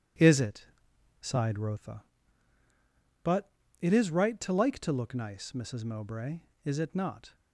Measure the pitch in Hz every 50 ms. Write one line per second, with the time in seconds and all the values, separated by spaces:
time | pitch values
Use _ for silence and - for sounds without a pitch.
0 | _ _ _ - 160 165 151 135 123 104 - - - - _ _ _ _ _ _
1 | _ _ _ _ - - - 127 113 113 107 101 107 107 107 104 - 107 104 104
2 | - _ _ _ _ _ _ _ _ _ _ _ _ _ _ _ _ _ _ _
3 | _ _ _ _ _ 170 175 202 - _ _ _ _ _ _ _ - 175 202 233
4 | 233 175 156 175 196 220 240 202 - - 185 185 226 285 - - - 170 143 127
5 | 117 - - 123 113 104 101 95 - - - 127 113 - - 120 110 113 113 107
6 | 107 98 113 113 117 139 160 165 _ _ _ _ _ 151 139 147 165 147 - 185
7 | 196 160 101 107 - - _ _ _ _